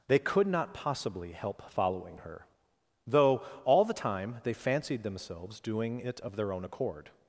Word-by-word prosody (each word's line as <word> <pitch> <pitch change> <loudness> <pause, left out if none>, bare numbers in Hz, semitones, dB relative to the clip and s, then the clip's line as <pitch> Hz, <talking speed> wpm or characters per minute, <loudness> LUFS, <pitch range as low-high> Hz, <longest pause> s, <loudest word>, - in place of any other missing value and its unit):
They 135 +2 +7
could 200 +6 +3
not 170 -4 0
possibly 95 - -4
help 85 - -8
following 90 -2 -2
her, - - -15 0.6
though 135 -3 +6 0.2
all 195 +3 +8
the 230 - -1
time 115 - -4
they 120 - -1
fancied 130 +1 -1
themselves 95 0 -9
doing 115 +2 -3
it 125 0 -7
of 100 - -9
their 105 -3 -1
own 90 0 -6
accord. - - -6
115 Hz, 165 wpm, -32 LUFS, 95-135 Hz, 0.6 s, all